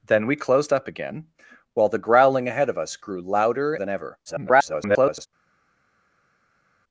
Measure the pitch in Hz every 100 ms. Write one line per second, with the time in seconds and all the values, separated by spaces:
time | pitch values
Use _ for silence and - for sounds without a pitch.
0 | - 110 110 143 - 131 147 135 - 82
1 | 71 131 160 _ - - _ - 104 107
2 | 101 120 135 131 123 120 135 87 78 -
3 | - 92 90 101 110 127 147 156 98 98
4 | 69 - - - 95 131 - 76 101 101
5 | 131 - - _ _ _ _ _ _ _
6 | _ _ _ _ _ _ _ _ _